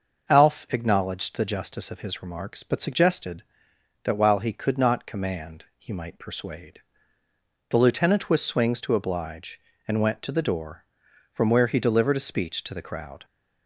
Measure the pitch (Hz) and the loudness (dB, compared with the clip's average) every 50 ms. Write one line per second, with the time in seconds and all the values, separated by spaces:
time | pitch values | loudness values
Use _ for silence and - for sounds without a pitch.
0 | _ _ _ _ _ - 156 139 147 156 - - - _ - 117 117 113 104 98 | _ _ _ _ _ 6 6 8 8 6 4 -4 -8 _ -6 -2 2 2 2 2
1 | 92 92 92 92 - - - - 113 101 104 95 92 - - 113 - - 95 - | 2 -2 -4 -4 -6 -6 -2 -2 -2 -2 -2 -6 -6 -6 -6 -6 -6 -8 -8 -8
2 | - 101 - - - 90 87 82 95 104 - - - _ 139 - - 151 123 - | -8 -8 -8 -8 -8 -10 -8 -8 -8 -8 -10 -12 -4 _ -4 -2 -2 -4 2 2
3 | 170 180 175 - - 92 87 85 _ _ _ _ _ _ _ _ _ _ _ _ | 2 2 2 -2 -6 -6 -8 -10 _ _ _ _ _ _ _ _ _ _ _ _
4 | _ - 107 104 107 107 104 98 104 117 98 - - 139 131 135 131 120 123 113 | _ -4 0 4 4 4 4 4 0 -4 -6 -2 -2 -2 0 2 2 2 2 0
5 | - - - 101 95 95 95 85 78 82 80 82 - _ _ _ _ - 104 90 | -4 -10 -6 -4 -4 -4 -4 -6 -8 -12 -14 -18 -20 _ _ _ _ -8 -8 -6
6 | 82 85 - _ - - - - - 95 78 82 85 78 _ - _ _ _ _ | -6 -8 -12 _ -12 -8 -8 -8 -8 -8 -12 -12 -16 -20 _ -20 _ _ _ _
7 | _ _ _ _ _ _ _ _ _ _ _ _ _ _ - 117 123 123 - - | _ _ _ _ _ _ _ _ _ _ _ _ _ _ 4 6 6 6 4 4
8 | 170 175 202 190 - - 170 147 - - - 127 117 117 120 - - - 120 104 | 2 2 2 2 2 0 0 0 0 -2 0 0 0 0 0 -2 0 0 0 0
9 | - 95 90 87 82 80 80 80 - - - _ _ _ _ _ _ - 107 110 | 0 -2 -4 -4 -6 -8 -10 -14 -14 -16 -18 _ _ _ _ _ _ -2 0 2
10 | 107 110 110 _ - - 139 165 156 123 92 80 78 78 78 - _ _ _ _ | 2 0 0 _ -8 -4 -4 -2 0 0 -2 -2 -4 -10 -14 -18 _ _ _ _
11 | _ _ _ _ _ _ _ - 113 110 117 123 123 113 - 127 107 123 110 113 | _ _ _ _ _ _ _ 0 2 4 6 4 4 4 2 0 2 4 4 4
12 | 113 135 143 139 - - - 104 92 82 - - - - 101 90 80 - - 80 | 4 2 0 0 -2 -2 -2 -2 -4 -2 -4 -6 -6 -6 -10 -10 -10 -10 -10 -10
13 | 80 71 69 69 - _ _ _ _ _ _ _ _ | -10 -12 -14 -18 -20 _ _ _ _ _ _ _ _